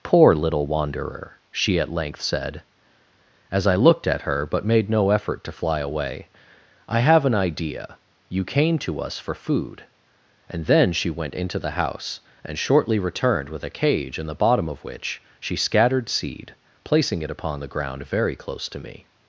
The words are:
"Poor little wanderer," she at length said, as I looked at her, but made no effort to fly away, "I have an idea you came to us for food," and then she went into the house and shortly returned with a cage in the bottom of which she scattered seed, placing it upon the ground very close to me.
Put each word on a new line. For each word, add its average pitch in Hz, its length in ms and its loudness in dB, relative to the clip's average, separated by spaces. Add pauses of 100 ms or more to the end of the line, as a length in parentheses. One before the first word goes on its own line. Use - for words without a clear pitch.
"Poor 160 300 8
little 78 320 2
wanderer," 71 720 -6 (120)
she - 280 0
at 73 120 -2
length 80 300 -6
said, 71 420 -4 (880)
as 95 160 2
I 92 80 6
looked 143 320 6
at 73 160 -2
her, 73 240 -2
but 90 180 -2
made 110 240 2
no 107 220 2
effort - 320 -2
to - 80 -10
fly 80 280 -2
away, 71 500 -6 (580)
"I 117 140 0
have 151 240 6
an 120 100 2
idea 82 640 -2 (300)
you 95 160 -2
came 156 360 2
to 76 200 -4
us 71 200 -8
for - 160 -6
food," 82 480 -4 (680)
and 82 160 -6
then 127 260 4
she 85 180 -2
went 76 260 -6
into 90 240 -4
the 76 120 -4
house - 500 -6 (220)
and 76 140 -8
shortly 113 420 2
returned 90 500 0
with 76 140 -8
a 73 60 -6
cage 78 480 -2
in 80 80 -6
the 78 100 -6
bottom 107 320 2
of 71 180 -8
which - 380 -10 (180)
she - 160 -6
scattered 123 520 2
seed, - 460 -6 (300)
placing 127 380 0
it 73 80 -6
upon 76 300 -6
the 71 80 -8
ground 69 380 -6
very 98 300 -2
close - 340 -10
to 73 100 -10
me. - 280 -16 (200)